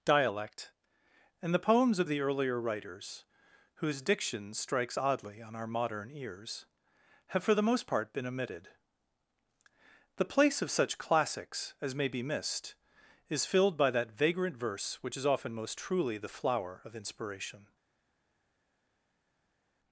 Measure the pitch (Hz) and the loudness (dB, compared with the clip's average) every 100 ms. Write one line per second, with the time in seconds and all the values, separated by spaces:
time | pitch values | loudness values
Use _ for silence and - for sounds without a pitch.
0 | - 147 123 101 107 - - _ _ _ | 6 6 6 0 -8 -12 -18 _ _ _
1 | _ _ _ _ 170 175 214 233 254 180 | _ _ _ _ 0 0 6 6 6 4
2 | 160 147 139 139 131 123 117 107 101 92 | 2 2 0 2 0 0 0 -2 -6 -12
3 | - - _ _ _ _ _ - 156 139 | -12 -14 _ _ _ _ _ -4 -2 -2
4 | 131 208 - 110 104 110 - 135 120 - | 0 0 0 -6 -6 -8 -2 0 0 0
5 | 135 131 107 104 110 113 113 117 120 107 | 0 0 -4 -14 -12 -8 -4 -2 -2 -4
6 | 107 147 123 92 110 - - _ _ _ | -8 -10 -10 -10 -12 -14 -14 _ _ _
7 | _ _ _ 185 - 208 214 247 - 117 | _ _ _ -2 4 4 4 2 2 -2
8 | 110 139 127 127 127 87 - _ _ _ | 0 -6 -4 -4 -4 -6 -12 _ _ _
9 | _ _ _ _ _ _ _ _ - - | _ _ _ _ _ _ _ _ -20 -20
10 | _ - 185 - 285 - 151 - 135 - | _ -4 0 4 4 4 -2 2 2 0
11 | - 160 143 - 85 - - - 143 135 | 2 4 4 -4 -8 -10 -10 -6 -6 -2
12 | 135 123 127 131 - - - - _ _ | -2 -2 -4 -4 -4 -8 -10 -20 _ _
13 | - _ _ 151 - 190 196 147 139 120 | -20 _ _ -4 2 4 4 4 4 4
14 | 117 104 151 175 185 127 117 98 - - | -2 2 2 2 -4 -2 -4 -4 -8 -6
15 | 127 135 135 135 123 113 110 - - 185 | -8 0 2 2 0 -6 -8 -8 -2 0
16 | 135 107 101 - 135 123 90 92 113 113 | 0 -2 -6 -4 0 0 -2 -10 -12 -12
17 | 101 - 110 95 - 104 104 _ _ _ | -12 -8 -8 -6 -10 -12 -20 _ _ _
18 | _ _ _ _ _ _ _ _ _ _ | _ _ _ _ _ _ _ _ _ _
19 | _ _ _ _ _ _ _ _ _ | _ _ _ _ _ _ _ _ _